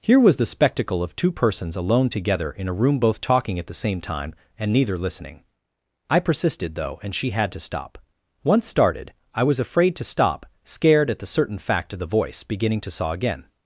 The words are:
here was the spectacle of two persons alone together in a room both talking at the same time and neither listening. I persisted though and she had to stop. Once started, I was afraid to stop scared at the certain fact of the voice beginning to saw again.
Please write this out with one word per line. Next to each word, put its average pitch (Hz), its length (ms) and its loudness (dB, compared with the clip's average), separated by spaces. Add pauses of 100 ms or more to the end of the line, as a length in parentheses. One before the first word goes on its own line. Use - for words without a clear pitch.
here 254 160 6
was 220 180 6
the 117 100 2
spectacle 104 560 0
of 87 120 -8
two 180 160 0
persons 95 440 -2
alone 110 340 2
together 90 440 -2
in 92 180 -6
a 90 40 -4
room 131 260 2
both 110 200 2
talking 104 400 0
at 85 60 -8
the - 80 -10
same 98 260 -2
time 76 340 -8 (240)
and 104 140 -2
neither 110 260 2
listening. 82 440 -6 (680)
I 175 120 2
persisted 147 560 0
though 73 280 -6
and 85 100 -6
she 127 180 -4
had 101 200 -2
to - 80 -10
stop. - 380 -8 (440)
Once - 240 2
started, - 460 2 (220)
I 117 100 0
was 135 160 2
afraid 175 380 2
to - 80 -6
stop 98 400 0 (180)
scared 156 460 4
at 107 80 -2
the - 80 -12
certain 107 320 0
fact 95 360 -4
of 98 60 -10
the 87 60 -4
voice 85 380 0
beginning 110 380 -2
to 95 100 -8
saw 80 200 -2
again. 92 360 -4 (180)